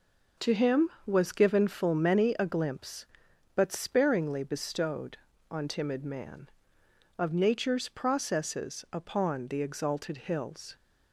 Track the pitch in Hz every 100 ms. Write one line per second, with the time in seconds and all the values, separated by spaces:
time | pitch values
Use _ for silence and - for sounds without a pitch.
0 | _ _ _ _ - 208 247 262 330 -
1 | - 190 180 - 202 202 202 - 180 156
2 | 165 196 226 - 185 170 156 131 - -
3 | - - _ _ _ - 190 - - 254
4 | 285 214 151 139 139 147 - - 160 135
5 | 127 - _ _ _ 160 147 - 147 135
6 | 143 135 85 - 139 _ _ _ _ _
7 | _ - 170 170 196 233 262 254 - -
8 | 254 277 - 160 156 - - - - 170
9 | - 202 185 135 127 139 143 - 151 143
10 | - 143 - 160 123 156 - - _ _
11 | _